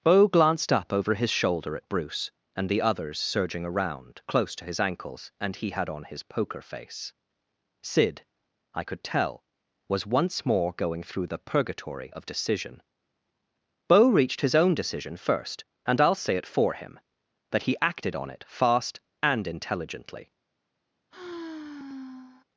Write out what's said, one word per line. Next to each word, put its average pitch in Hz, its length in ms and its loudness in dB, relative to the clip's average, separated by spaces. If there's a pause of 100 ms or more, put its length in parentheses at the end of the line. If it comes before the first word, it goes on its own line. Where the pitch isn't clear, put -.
Beau 196 240 8
glanced 165 460 4
up 101 180 0
over 101 220 2
his 110 160 0
shoulder 80 460 0
at - 120 -10
Bruce - 440 -4 (240)
and 95 140 -2
the 101 120 2
others 87 380 -2
surging 90 440 -2
around 85 640 -4
close 113 280 0
to 82 100 -14
his 85 140 -6
ankles 90 600 -4
and 98 180 -4
he 107 120 -4
had 90 200 -4
on 76 160 -8
his 76 180 -12
poker - 380 -4
face. - 520 -14 (680)
Sid 101 420 0 (500)
I 87 100 -6
could - 200 -10
tell 85 400 -2 (440)
was 98 200 0
once 143 360 0
more 90 300 2
going 85 300 -2
through 90 240 -4
the 82 100 -6
purgatory 76 760 -4
of 85 140 -12
decision. - 540 -4 (1080)
Beau 214 200 10
reached 147 320 4
his 135 140 2
own 175 180 6
decision 85 440 -4
first - 480 -2 (200)
and 123 160 2
I'll 165 140 6
say 98 220 0
it 87 100 -4
for 104 280 2
him - 260 -14 (500)
that 107 120 0
he 131 180 0
acted 165 340 -2
on 69 160 -6
it - 160 -18
fast - 540 2 (200)
and 120 280 2
intelligently. - 840 -8 (2250)